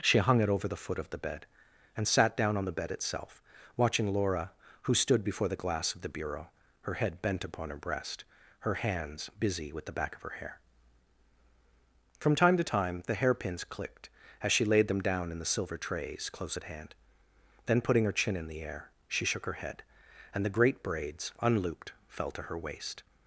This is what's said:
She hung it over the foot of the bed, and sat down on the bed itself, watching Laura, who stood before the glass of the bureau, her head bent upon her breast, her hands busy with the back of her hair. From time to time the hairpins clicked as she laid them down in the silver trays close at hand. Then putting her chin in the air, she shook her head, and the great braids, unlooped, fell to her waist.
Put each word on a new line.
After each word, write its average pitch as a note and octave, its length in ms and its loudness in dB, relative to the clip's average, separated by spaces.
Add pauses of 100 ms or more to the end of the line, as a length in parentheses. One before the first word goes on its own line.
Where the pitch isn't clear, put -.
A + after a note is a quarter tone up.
She - 160 4
hung A2+ 240 6
it G#2 80 2
over G2+ 180 0
the F#2 100 -4
foot - 200 -6
of - 120 -8
the - 80 -8
bed, D2+ 280 -8 (500)
and A2 120 0
sat A2+ 280 4
down G#2+ 220 0
on G2 80 -2
the F#2 60 -2
bed E2 200 -6
itself, - 520 -8 (340)
watching A2+ 360 2
Laura, F#2+ 380 0 (320)
who B2+ 100 2
stood A#2 300 4
before G2+ 240 0
the F#2 80 -2
glass E2+ 380 -2
of F2 80 -10
the - 80 -6
bureau, D2+ 400 -6 (320)
her - 140 -4
head F2 260 -4
bent G2 220 -2
upon D#2 260 -8
her D2 80 -8
breast, - 480 -6 (360)
her G#2 140 0
hands E2 540 -4 (100)
busy E2+ 320 -2
with D2+ 140 -8
the - 60 -8
back D2+ 240 -4
of - 80 -18
her - 120 -10
hair. - 240 -12 (1600)
From D3+ 180 4
time F3 240 6
to E3+ 60 0
time F2+ 420 0
the A#2 80 -2
hairpins A2 500 0
clicked - 460 -10 (320)
as G#2 100 0
she - 120 2
laid G#2+ 240 6
them G2 140 2
down F#2 300 0
in E2 80 -6
the D#2+ 60 -6
silver F2+ 300 -2
trays D2+ 540 -6
close - 280 -6
at - 80 -6
hand. D#2 300 -12 (720)
Then A#2 160 6
putting A#2+ 220 4
her G2+ 80 2
chin G2 240 0
in E2 120 -4
the D#2 140 -8
air, D2+ 300 -10 (160)
she - 180 -2
shook - 200 -4
her F#2 140 -4
head, - 220 -8 (520)
and G2 120 0
the G2 100 -2
great A#2+ 280 6
braids, D#2 580 -6
unlooped, G2+ 500 2 (160)
fell - 240 -4
to F2 120 -10
her E2+ 140 -8
waist. - 460 -10 (240)